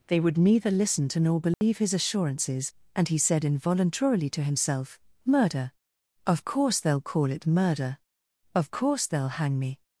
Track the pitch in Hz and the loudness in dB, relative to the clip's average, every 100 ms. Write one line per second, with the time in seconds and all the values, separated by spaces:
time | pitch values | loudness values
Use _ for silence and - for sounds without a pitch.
0 | _ 170 165 160 185 226 208 190 208 - | _ 0 2 4 4 4 2 0 0 0
1 | 139 165 165 165 165 175 220 214 214 185 | -2 0 2 2 0 0 0 0 -2 0
2 | - 208 156 135 - 131 135 - - - | -2 -2 -2 -2 -4 -4 -6 -12 -8 -2
3 | 170 156 - 160 151 143 170 180 180 - | 0 0 2 0 0 0 0 0 0 0
4 | 277 220 143 - 143 143 - 135 131 - | 0 0 -2 -2 -2 -2 -2 -2 -6 -14
5 | - _ - 277 196 139 131 _ _ _ | -20 _ 0 2 2 0 -6 _ _ _
6 | _ _ - 170 - 277 277 - 160 143 | _ _ -2 -2 -2 0 0 2 0 0
7 | - 165 135 135 156 170 185 143 131 135 | 0 -2 0 0 0 2 2 0 -4 -6
8 | _ _ _ _ _ 185 156 - 269 277 | _ _ _ _ _ -2 -2 -2 -2 -2
9 | - 151 135 131 147 135 131 135 _ _ | -2 -2 -2 -2 -2 -2 -4 -8 _ _